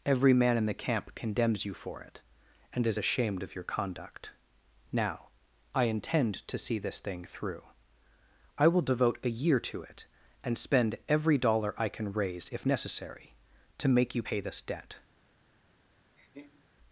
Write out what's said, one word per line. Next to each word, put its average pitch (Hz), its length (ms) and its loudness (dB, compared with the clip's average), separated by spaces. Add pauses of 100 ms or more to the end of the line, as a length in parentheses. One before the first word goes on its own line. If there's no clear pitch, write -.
Every 135 280 6
man 123 240 6
in 110 80 2
the 107 80 0
camp - 400 -2
condemns 113 500 0
you 98 100 -4
for - 280 -10
it, - 200 -18 (520)
and 120 140 2
is 110 100 2
ashamed 104 480 0
of - 120 -10
your 90 100 -8
conduct. 92 640 -6 (600)
Now, 107 360 -2 (440)
I 131 120 2
intend 113 640 0
to 120 120 -6
see - 180 -2
this 98 240 -6
thing 90 240 -8
through. 87 380 -8 (960)
I 147 80 6
will 170 160 4
devote 120 400 2
a 127 60 0
year 123 300 2
to - 240 -6
it - 240 -18 (360)
and 120 160 -2
spend 113 400 2 (100)
every 151 300 4
dollar 110 380 2
I 110 120 0
can 104 240 -6
raise 95 380 -2
if - 140 -8
necessary - 720 -4 (440)
to 135 100 2
make 123 260 4
you 117 80 -2
pay 110 200 -4
this 95 220 -4
debt! - 360 -10 (1900)